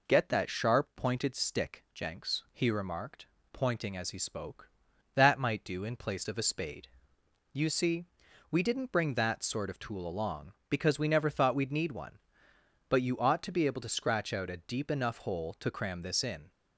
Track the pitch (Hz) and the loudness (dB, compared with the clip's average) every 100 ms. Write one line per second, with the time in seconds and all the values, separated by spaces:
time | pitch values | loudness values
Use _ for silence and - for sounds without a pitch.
0 | - 135 - 101 95 - 117 123 - - | 6 4 4 -2 0 0 4 4 2 -2
1 | 127 123 139 - - - 90 - _ - | 0 0 -2 -2 -2 -2 -4 -6 _ -8
2 | 82 92 - - _ - 123 107 95 85 | -6 -6 -6 -6 _ -2 0 0 -2 -6
3 | 117 - - _ _ - 127 117 104 95 | -6 -12 -20 _ _ -2 -2 0 -4 -4
4 | 87 95 - 80 78 - - _ _ _ | -6 -6 -8 -6 -10 -12 -20 _ _ _
5 | _ - 135 135 127 107 - 92 104 120 | _ 6 6 6 -2 -2 -4 -4 -4 -6
6 | - 95 - 98 - - 92 - - - | -6 -4 -4 -2 -2 -2 -6 -8 -18 -20
7 | _ _ _ _ _ 135 156 - 175 170 | _ _ _ _ _ -2 -2 2 0 0
8 | 175 _ - - _ 165 185 247 254 175 | -6 _ -20 -20 _ 0 2 0 0 0
9 | 160 120 113 - - 113 98 - - 98 | 2 2 0 0 -4 -2 -4 -6 -8 -6
10 | 87 92 107 76 78 _ _ 147 156 143 | -4 -2 -2 -4 -10 _ _ 2 2 2
11 | 151 156 151 - 131 131 135 147 165 104 | 4 4 2 4 4 4 0 0 -2 -6
12 | 76 - _ _ _ _ _ _ _ 135 | -10 -14 _ _ _ _ _ _ _ 2
13 | 127 127 127 160 - 180 147 123 110 - | 2 2 4 2 0 0 0 0 -6 -2
14 | 131 110 - 104 90 90 - 123 143 143 | 0 0 0 -4 -4 -8 -6 -6 -2 0
15 | 120 - - 90 80 - 123 - 101 87 | -2 -2 -4 -2 -4 -4 -6 -4 -6 -4
16 | 90 - 127 82 78 _ _ | -4 -2 -2 -6 -12 _ _